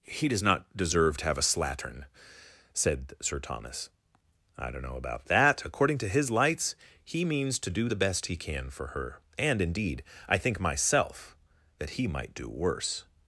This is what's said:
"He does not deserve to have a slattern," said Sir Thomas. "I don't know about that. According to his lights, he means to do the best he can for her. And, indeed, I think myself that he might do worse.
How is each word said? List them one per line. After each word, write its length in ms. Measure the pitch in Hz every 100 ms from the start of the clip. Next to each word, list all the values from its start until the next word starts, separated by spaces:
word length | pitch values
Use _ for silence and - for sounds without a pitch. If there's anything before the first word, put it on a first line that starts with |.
"He 240 | - - 151
does 140 | 110
not 340 | 101 92 -
deserve 420 | - 87 85 80 76
to 80 |
have 120 | 80 69
a 80 |
slattern," 600 | - 87 71 64 62 58 - - - - - - _
said 400 | - - 69 65 -
Sir 180 | - 69
Thomas. 520 | - 58 57 - - _ _ _ _ _ _ -
"I 140 | 62
don't 100 | 65
know 160 | 64 64
about 280 | 64 58
that. 380 | - 95 143 139
According 360 | - - 143 143
to 100 | 107
his 220 | 135 139
lights, 440 | 113 143 165 - - - -
he 180 | - 165
means 360 | 175 147 135 127
to 100 | -
do 180 | 87
the 140 | 117 98
best 280 | 98 92 -
he 100 | 85
can 320 | - 71 65
for 180 | 65 67
her. 320 | 71 60 - _ -
And, 240 | 151 113
indeed, 420 | 85 85 101 62 - - -
I 100 | 101
think 220 | 127 101
myself 760 | 90 69 - 143 - - - - _ _ _ _
that 120 | -
he 160 | - 120
might 260 | 69 57
do 160 | - 58
worse. 540 | 58 87 - - - - _